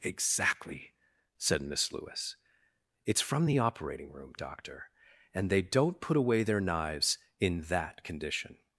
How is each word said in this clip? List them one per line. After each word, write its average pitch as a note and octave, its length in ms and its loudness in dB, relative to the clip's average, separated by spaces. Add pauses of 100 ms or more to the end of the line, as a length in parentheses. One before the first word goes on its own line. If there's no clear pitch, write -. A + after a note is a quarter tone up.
"Exactly," - 880 -2 (440)
said - 240 2
Miss C#2+ 300 -2
Lewis. - 440 -10 (680)
"It's - 160 2
from - 260 2
the C#3+ 140 4
operating D2 520 -2
room, C#2 260 -14
Doctor, C#2 520 -10 (440)
and F#2+ 160 0
they F#2+ 120 6
don't C#3+ 380 2
put E3 160 0
away A#2+ 280 4
their G#2 180 2
knives D#2+ 560 0 (200)
in F2 260 2
that E2 420 -2
condition." D2+ 540 -6 (180)